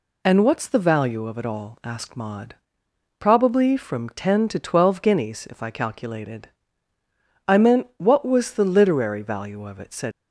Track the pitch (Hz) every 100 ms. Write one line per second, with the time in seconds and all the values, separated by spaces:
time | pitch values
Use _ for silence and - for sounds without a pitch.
0 | _ _ 190 190 220 320 - 240 175 156
1 | 127 113 110 113 117 107 104 110 117 117
2 | - 127 107 104 107 - _ _ _ _
3 | _ _ 208 226 247 254 254 269 - 123
4 | 117 - 190 208 220 165 - 170 185 185
5 | 214 190 110 110 - - 113 - 117 -
6 | 120 110 107 110 - _ _ _ _ _
7 | _ _ _ _ - 196 226 247 247 _
8 | 185 277 254 254 226 - 196 185 202 147
9 | 110 104 104 101 104 104 101 98 92 -
10 | 120 - _